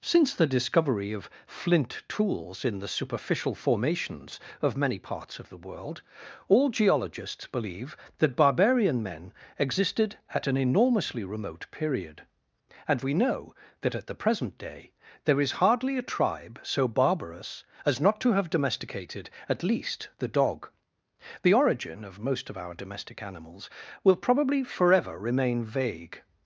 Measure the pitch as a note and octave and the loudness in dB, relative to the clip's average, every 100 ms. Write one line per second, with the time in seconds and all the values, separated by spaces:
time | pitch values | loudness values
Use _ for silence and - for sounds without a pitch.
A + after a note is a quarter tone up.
0 | - E4+ C#4 - D3+ C3 - E3+ D#3 G#2+ | 4 4 4 2 2 2 2 2 2 0
1 | G2+ G#2+ - - - - E3+ E3+ B2+ - | -2 -6 -8 -20 -18 -8 2 2 2 -8
2 | - - G#3+ G2 E2+ F#2 B2+ G2 G2+ - | -8 -2 0 0 -6 -4 -4 -4 -6 -6
3 | C3+ A2 - D#3+ C#3 G2+ - A2 B2+ F3 | -4 -6 -2 -2 -2 -2 0 2 0 -2
4 | - D2+ - - - - C#3+ A2+ C#3 G2 | -6 -10 -14 -16 -18 -4 -2 0 -2 -2
5 | - F2 - - - F#2 F2+ F2 G#2+ E3 | -6 -8 -8 -14 -14 -14 -12 -10 -10 -12
6 | _ - - - _ G#3+ C#4+ - G#3 C#3+ | _ -20 -18 -20 _ 4 4 4 4 4
7 | F#2+ - F#2+ - - C3 G#2+ F2 C#3+ - | 0 -6 -12 -12 -6 -4 -4 -6 -10 -12
8 | - _ D3+ C3 C#3+ C3 G#3+ B3+ G3+ B2 | -20 _ 0 4 4 6 2 4 2 0
9 | G#2 D#2+ E2 - - - C#3 - F#3 - | -2 -8 -12 -16 -20 -2 -2 0 0 0
10 | A3 - _ C#3+ C#3+ C3+ B2+ D#3 B3+ A#3 | -2 -2 _ -4 0 2 4 4 4 2
11 | - B2 F#2+ A2 G2+ D#2+ - - D#3 B2 | 0 -6 -6 -6 -8 -10 -14 -4 -2 -2
12 | E2 D#2 - _ _ _ _ - - C3+ | -4 -14 -20 _ _ _ _ -10 -2 -2
13 | C3+ D3+ B3+ E2+ D#2 _ - _ B2+ A#2 | 0 0 0 -2 -8 _ -20 _ -4 -4
14 | - F#2 G#3+ A#3 A2 - F2 D2+ - _ | -8 -2 0 0 -4 -6 -12 -12 -18 _
15 | - - - C#3 C#3 - F#3+ A#3 B3+ C4+ | -20 -4 2 2 2 4 4 4 0 -4
16 | B3+ - B2+ D#2 E2+ A#2+ - - B2+ A2 | -4 0 0 0 -10 -14 -6 0 2 4
17 | C#3 F3+ E2+ F2 - - _ - - C3 | 2 2 -4 -10 -12 -14 _ -4 -2 4
18 | E3+ - B3 G3 F3 D#3+ C#3 - - G2+ | 2 4 2 2 2 0 0 -2 -6 -8
19 | F#2 G2+ F#2+ - - B2+ F3+ A3+ - - | -8 -10 -12 -16 -4 -2 0 -2 -4 -10
20 | - _ A#2 C#3+ C3 D#2 - _ _ _ | -12 _ -2 2 0 -2 -14 _ _ _
21 | _ _ - - F3+ G#3+ A3+ B2+ - E2+ | _ _ -20 0 4 6 4 2 -4 -10
22 | G2+ F#2 A#2+ C3 - F#2+ F2+ E2+ G2 G2 | -12 -6 -2 -2 -4 -8 -10 -10 -10 -10
23 | - - G#2 F2 D#2+ F2+ - - - - | -12 -12 -10 -10 -14 -16 -16 -16 -18 2
24 | G3 F#3 - B3 C4+ C#4 B3+ - F3 F#3 | 4 4 4 2 4 0 -2 2 6 6
25 | F#2 E2+ A2 B2+ B2+ A#2+ A2+ B2 C3 E2 | 2 -6 0 2 2 0 -2 -2 -2 -4
26 | E2 - _ _ | -12 -16 _ _